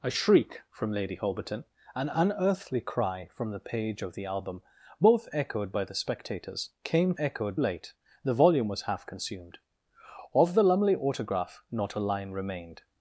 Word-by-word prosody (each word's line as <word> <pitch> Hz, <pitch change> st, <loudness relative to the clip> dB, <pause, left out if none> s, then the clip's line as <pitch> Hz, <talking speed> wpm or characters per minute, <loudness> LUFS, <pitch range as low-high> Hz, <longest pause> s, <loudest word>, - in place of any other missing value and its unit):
A -, -, -1 dB
shriek -, -, +4 dB
from 110 Hz, -, -4 dB
Lady 100 Hz, -2 st, -3 dB
Holberton 95 Hz, 0 st, -4 dB, 0.3 s
an 130 Hz, +3 st, -2 dB
unearthly 190 Hz, -, +1 dB
cry 95 Hz, -3 st, -3 dB
from 115 Hz, -3 st, -5 dB
the 100 Hz, -, -7 dB
page 110 Hz, -1 st, -5 dB
of 90 Hz, -, -7 dB
the 100 Hz, -, -7 dB
Album 95 Hz, -1 st, -6 dB, 0.4 s
both 225 Hz, +2 st, +7 dB
echoed 110 Hz, -9 st, -3 dB
by 100 Hz, -, 0 dB
the -, -, -14 dB
spectators, -, -, -4 dB
came 175 Hz, +2 st, +3 dB
echoed 110 Hz, -9 st, -3 dB
late. -, -, -2 dB, 0.3 s
The 130 Hz, -2 st, +1 dB
volume 140 Hz, -5 st, +6 dB
was 100 Hz, -, -4 dB
half -, -, -4 dB
consumed. 85 Hz, -3 st, -8 dB, 0.8 s
Of 170 Hz, +1 st, +6 dB
the 220 Hz, -, +7 dB
Lumley 195 Hz, +1 st, +5 dB
Autograph 110 Hz, -, -3 dB
not 105 Hz, -3 st, -3 dB
a -, -, -1 dB
line 100 Hz, -1 st, -2 dB
remained! 95 Hz, -4 st, -7 dB
110 Hz, 160 wpm, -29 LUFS, 95-165 Hz, 0.8 s, both